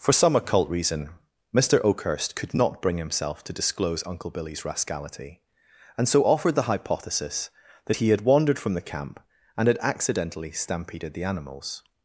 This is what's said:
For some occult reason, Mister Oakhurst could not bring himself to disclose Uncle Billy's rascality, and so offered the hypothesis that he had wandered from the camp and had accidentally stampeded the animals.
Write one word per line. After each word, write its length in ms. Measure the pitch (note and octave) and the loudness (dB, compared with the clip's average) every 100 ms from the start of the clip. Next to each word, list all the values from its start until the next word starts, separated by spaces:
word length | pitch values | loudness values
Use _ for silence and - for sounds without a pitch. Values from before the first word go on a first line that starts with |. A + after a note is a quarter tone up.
For 120 | - | 4
some 220 | C3 E3+ | 4 6
occult 360 | C#3 - G2+ C#2+ | 4 4 2 4
reason, 400 | F2 E2+ D#2+ D2 - _ _ _ | -2 -2 -4 -6 -14 _ _ _
Mister 320 | A#2+ A#2+ - | 0 4 4
Oakhurst 520 | G#2+ F#2+ F2+ D2+ - - | 4 2 -2 -4 -4 -6
could 180 | F2+ | -4
not 260 | - B2 D#2+ | 0 0 2
bring 180 | F#2 F2 | -2 -2
himself 440 | D#2+ - D2 D2 | -4 -4 -4 -6
to 100 | - | -10
disclose 540 | F#2 - - F2+ E2 - | -4 -4 0 -2 -2 -6
Uncle 240 | F2 F2 | -10 -8
Billy's 340 | E2+ D#2+ D#2 | -8 -8 -8
rascality, 760 | D#2 - - D2+ D2 - C#2+ E2 _ _ _ _ - - | -8 -6 -6 -6 -8 -12 -14 -16 _ _ _ _ -14 -4
and 100 | B2+ | 2
so 160 | C#3+ | 4
offered 320 | A2+ C#3 F3 | 4 4 2
the 160 | C#3+ A2+ | 0 0
hypothesis 800 | G2+ - E2 F2+ - D2+ - - _ _ - - | -2 -2 -6 -4 -6 -6 -8 -10 _ _ -18 -2
that 100 | |
he 160 | G#2+ A2+ | 2 4
had 180 | G#2 A2 | 4 6
wandered 320 | C#3+ D3+ C3+ | 6 4 0
from 140 | A2+ | 0
the 80 | F2+ | -2
camp 380 | - D2 C#2+ - _ _ _ - | -4 -8 -8 -12 _ _ _ 2
and 120 | A2+ | 2
had 100 | A#2 | 4
accidentally 720 | B2 - - F#2+ E2+ E2 D#2+ | -2 -2 -2 -2 -4 -6 -10
stampeded 600 | - - F2 E2+ E2 D#2 | -10 -4 -4 -6 -8 -8
the 100 | D#2 | -6
animals. 580 | F2+ F#2+ C#2 C#2 - - _ _ | -4 -4 -8 -12 -12 -14 _ _